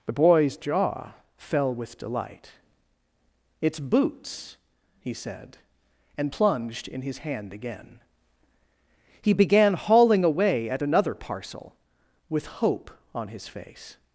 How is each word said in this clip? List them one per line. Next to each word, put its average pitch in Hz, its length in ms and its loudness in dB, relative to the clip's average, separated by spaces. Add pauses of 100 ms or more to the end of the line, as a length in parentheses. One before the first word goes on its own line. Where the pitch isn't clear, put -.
The 127 60 -6
boy's 151 440 6
jaw 156 560 -4 (240)
fell 139 340 -2
with 117 280 -10
delight. 113 540 -8 (1080)
"It's 156 200 -2
boots," - 760 -2 (460)
he 123 100 -6
said, 104 460 -12 (580)
and 147 160 -4
plunged 127 580 -2
in 131 140 -8
his 131 180 -8
hand 110 320 -8
again. 107 500 -12 (1160)
He 208 140 2
began 202 400 6
hauling 214 500 6
away 151 460 2
at 131 140 -4
another 151 320 0
parcel - 600 -12 (540)
with - 320 -6
hope 175 300 0 (240)
on 110 140 -6
his 107 180 -14
face. - 500 -16 (200)